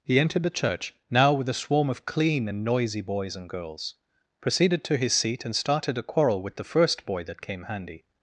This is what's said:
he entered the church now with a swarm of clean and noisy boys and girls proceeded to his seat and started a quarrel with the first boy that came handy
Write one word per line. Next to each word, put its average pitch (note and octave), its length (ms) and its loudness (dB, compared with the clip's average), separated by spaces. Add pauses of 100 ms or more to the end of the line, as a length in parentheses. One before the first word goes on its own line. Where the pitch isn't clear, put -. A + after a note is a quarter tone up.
he B2+ 160 4
entered D#3+ 240 2
the E3+ 80 0
church - 440 -4 (160)
now C3+ 220 6
with C3+ 160 0
a B2 60 -2
swarm C#3+ 360 0
of - 160 -6
clean D#3 420 0
and G#2 180 -4
noisy A#2 360 0
boys G2 340 -4
and F2+ 140 -12
girls E2 460 -8 (460)
proceeded E3+ 440 2
to D3+ 120 0
his B2 160 0
seat - 320 -2
and A2+ 100 -4
started C#3+ 440 0
a A2+ 40 -4
quarrel A#2+ 380 2
with F#2+ 160 -8
the G#2 80 -8
first - 400 2
boy F2+ 200 -2
that F2 160 -10
came F#2 240 -8
handy F2 400 -8 (180)